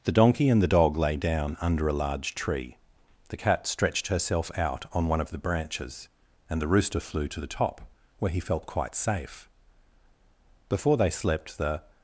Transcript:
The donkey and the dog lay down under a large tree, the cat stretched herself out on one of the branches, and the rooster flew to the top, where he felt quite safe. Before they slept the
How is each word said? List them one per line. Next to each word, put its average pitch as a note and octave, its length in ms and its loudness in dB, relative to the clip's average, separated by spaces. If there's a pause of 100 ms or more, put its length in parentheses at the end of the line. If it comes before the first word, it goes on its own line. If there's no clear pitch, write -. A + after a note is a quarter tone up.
The - 80 -2
donkey A#2+ 380 6
and A2 140 6
the F2+ 40 4
dog D#2+ 320 4
lay D2+ 200 0
down D2+ 440 -2
under D#2+ 280 0
a D2 140 -2
large C#2+ 320 -4
tree, C2 420 -6 (540)
the - 60 -8
cat - 320 0
stretched - 420 -2
herself F2 460 -2
out D2+ 380 -4
on E2 160 0
one D#2+ 120 2
of D2+ 100 -4
the D#2+ 80 -8
branches, D#2 720 -6 (420)
and D#2+ 100 0
the D2+ 60 -2
rooster F#2 340 2
flew D2+ 280 -4
to - 120 -8
the C#2+ 80 -8
top, - 340 -4 (380)
where G2 120 0
he F2 100 -2
felt - 260 -4
quite - 300 -6
safe. - 520 -6 (1160)
Before C#3+ 300 2
they F#2+ 140 2
slept - 460 -2
the D2+ 280 -4 (180)